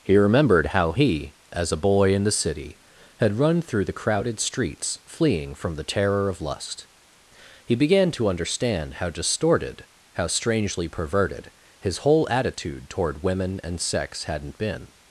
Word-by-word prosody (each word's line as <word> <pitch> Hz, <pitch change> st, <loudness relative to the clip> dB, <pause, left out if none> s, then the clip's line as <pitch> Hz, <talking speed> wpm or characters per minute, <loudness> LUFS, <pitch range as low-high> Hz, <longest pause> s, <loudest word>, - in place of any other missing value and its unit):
He 100 Hz, 0 st, +5 dB
remembered 115 Hz, +9 st, +6 dB
how 85 Hz, -5 st, +1 dB
he, 115 Hz, -, +1 dB, 0.2 s
as -, -, -2 dB
a -, -, 0 dB
boy 100 Hz, +2 st, +4 dB
in 100 Hz, 0 st, +1 dB
the 105 Hz, -, +2 dB
city, 105 Hz, -, -2 dB, 0.4 s
had 105 Hz, -1 st, +2 dB
run 160 Hz, +5 st, +3 dB
through 115 Hz, -, -2 dB
the -, -, -5 dB
crowded 110 Hz, +1 st, -2 dB
streets -, -, -2 dB
fleeing 70 Hz, -3 st, 0 dB
from 80 Hz, +3 st, -6 dB
the 80 Hz, -, -8 dB
terror 100 Hz, +3 st, +1 dB
of 95 Hz, -2 st, -5 dB
lust. 75 Hz, -4 st, -7 dB, 0.8 s
He 120 Hz, -, +2 dB
began 180 Hz, +7 st, +5 dB
to 115 Hz, -7 st, -1 dB
understand 85 Hz, -, -2 dB
how -, -, -4 dB
distorted, -, -, 0 dB, 0.3 s
how -, -, -2 dB
strangely 105 Hz, -6 st, 0 dB
perverted, 90 Hz, +3 st, -3 dB, 0.3 s
his -, -, -3 dB
whole 155 Hz, +2 st, +4 dB
attitude 65 Hz, -1 st, -3 dB
toward -, -, -4 dB
women 95 Hz, 0 st, -2 dB
and 85 Hz, +1 st, -7 dB
sex 85 Hz, -, -2 dB
hadn't 75 Hz, -2 st, -7 dB
been. 105 Hz, -1 st, -6 dB
100 Hz, 160 wpm, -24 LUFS, 85-115 Hz, 0.8 s, remembered